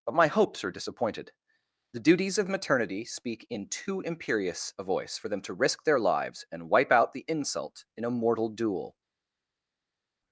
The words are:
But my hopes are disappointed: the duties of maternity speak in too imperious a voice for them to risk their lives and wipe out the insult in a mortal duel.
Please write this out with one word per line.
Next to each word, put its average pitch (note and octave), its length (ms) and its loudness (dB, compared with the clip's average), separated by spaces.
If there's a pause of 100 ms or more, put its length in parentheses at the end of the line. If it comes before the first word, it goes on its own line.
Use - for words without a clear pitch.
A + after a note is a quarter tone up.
But A#2 100 -6
my D#3+ 120 6
hopes - 360 2
are F#2 80 -2
disappointed: G2+ 600 -4 (600)
the A#2+ 60 -8
duties F3+ 400 4
of F#3+ 100 -2
maternity A#2+ 560 0
speak - 460 -8
in G#2 180 -6
too - 320 -6
imperious A2+ 800 -4
a G2 40 -10
voice F2 360 -4
for G#2+ 100 -8
them G2+ 140 -4
to G#2+ 100 -10
risk B2 300 -2
their D3 160 2
lives D2+ 440 0 (100)
and E2+ 160 -12
wipe B2 200 6
out B2 220 6
the - 160 -12
insult C#3 560 -4 (140)
in A2+ 80 -4
a A#2+ 40 0
mortal A#2 380 2
duel. G#2 480 -4 (1400)